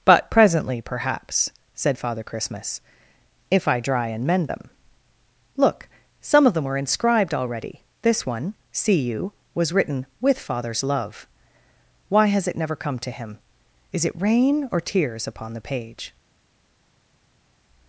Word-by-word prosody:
"But - - +7
presently, 165 - +5
perhaps," - - -1 0.2
said 135 -3 0
Father 115 -2 -4
Christmas, 110 -1 -5 0.7
"if 190 -1 +3
I 125 - +3
dry 120 -1 -1
and 115 +2 -5
mend 175 0 +1
them. - - -9 0.9
Look, - - +2 0.3
some 295 -2 +6
of 245 - +6
them 160 -5 -2
were 135 0 -3
inscribed 195 - +2
already! 120 -3 -5 0.2
This 230 -1 +2
one, 130 - -5 0.2
see 200 -7 +3
you, 125 - -4 0.2
was 170 -1 0
written 145 -9 0
'With 270 +1 +3
father's 120 - -3
love.' 135 -3 -3 0.8
Why 215 +2 +6
has 200 -2 +1
it 180 - -3
never 155 -1 -2
come 145 -5 -5
to 125 +1 -6
him? 115 -4 -11 0.5
Is 165 - 0
it 170 0 -3
rain 255 +7 +3
or 175 - +1
tears 145 - -2
upon 110 +1 -10
the 115 - -9
page?" 120 -2 -8
145 Hz, 145 wpm, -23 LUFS, 120-195 Hz, 0.9 s, But